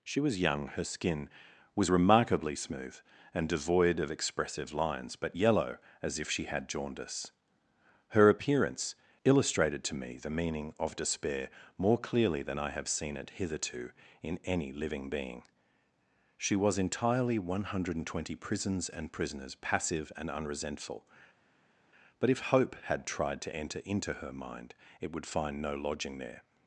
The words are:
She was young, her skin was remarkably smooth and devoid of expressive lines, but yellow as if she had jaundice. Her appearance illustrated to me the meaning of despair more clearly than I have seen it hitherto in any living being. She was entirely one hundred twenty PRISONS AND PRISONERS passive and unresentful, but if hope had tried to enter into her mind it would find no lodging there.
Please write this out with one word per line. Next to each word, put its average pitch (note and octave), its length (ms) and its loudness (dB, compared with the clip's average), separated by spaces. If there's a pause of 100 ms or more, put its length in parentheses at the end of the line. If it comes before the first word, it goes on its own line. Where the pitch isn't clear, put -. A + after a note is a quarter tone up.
She - 160 -2
was C3 220 2
young, D2 280 2
her F2+ 140 -4
skin D#2+ 460 -2 (460)
was F#2 160 4
remarkably F2+ 680 6
smooth C2 420 -10 (360)
and E2 140 0
devoid E2+ 520 4
of D2+ 120 -2
expressive D2+ 640 -4
lines, D2 420 -2
but E2 220 -6
yellow F2 440 4 (220)
as D2 180 -4
if D2+ 120 -6
she D#2+ 140 -4
had C#2 240 -6
jaundice. C#2 640 -8 (760)
Her G#2 200 10
appearance G2+ 680 2 (300)
illustrated F2 600 4
to D#2 100 -4
me B1+ 220 -6
the D2+ 140 -8
meaning D#2 480 -2
of D#2 160 -4
despair C#2+ 540 -4 (280)
more G#2 200 4
clearly G2+ 460 2
than C2+ 140 -4
I C#2+ 140 -2
have D2 160 -6
seen D2 300 -4
it C2+ 140 -10
hitherto D2 600 -6 (320)
in E2 220 -4
any E2+ 260 -2
living C#2+ 380 -6
being. B1+ 340 -6 (920)
She - 180 0
was G2 240 4
entirely A#2+ 600 2
one F#2+ 260 -2
hundred F2 420 -2
twenty D#2+ 280 -6
PRISONS F#2+ 540 -2
AND D#2+ 220 -8
PRISONERS C#2+ 460 -6
passive - 580 -2
and D#2+ 160 -6
unresentful, D2 760 -6 (1160)
but A#2+ 100 4
if B2+ 100 4
hope - 440 4
had C#2 220 -2
tried C#2+ 360 -2
to - 140 -8
enter D2+ 300 -6
into F2+ 280 -2
her C2+ 200 -10
mind B1 400 -12 (260)
it E2 140 -6
would D#2+ 120 -6
find D2 360 -2
no D2 140 -2
lodging D2 420 -4
there. B1 240 -12 (240)